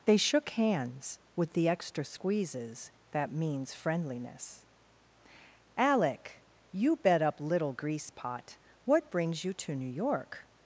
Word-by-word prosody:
They 215 Hz, -1 st, +9 dB
shook 290 Hz, +9 st, +4 dB
hands, 150 Hz, -, -1 dB, 0.2 s
with 170 Hz, -2 st, 0 dB
the 170 Hz, -1 st, +4 dB
extra 170 Hz, -2 st, -2 dB
squeezes 140 Hz, -, -4 dB, 0.2 s
that 145 Hz, -2 st, -1 dB
means 145 Hz, -4 st, -3 dB
friendliness. 145 Hz, -7 st, -5 dB, 1.1 s
"Alec, 270 Hz, +3 st, +3 dB, 0.3 s
you 245 Hz, -, +3 dB
bet 185 Hz, -, +5 dB
up 150 Hz, -1 st, +2 dB
little 150 Hz, -1 st, 0 dB
grease 150 Hz, +3 st, -4 dB
pot, 125 Hz, -1 st, -9 dB, 0.3 s
what 300 Hz, +4 st, +4 dB
brings 165 Hz, -2 st, -1 dB
you 185 Hz, +1 st, -2 dB
to 165 Hz, -5 st, -6 dB
New 130 Hz, -1 st, -5 dB
York?" 210 Hz, -, -3 dB
165 Hz, 130 wpm, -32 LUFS, 140-200 Hz, 1.1 s, They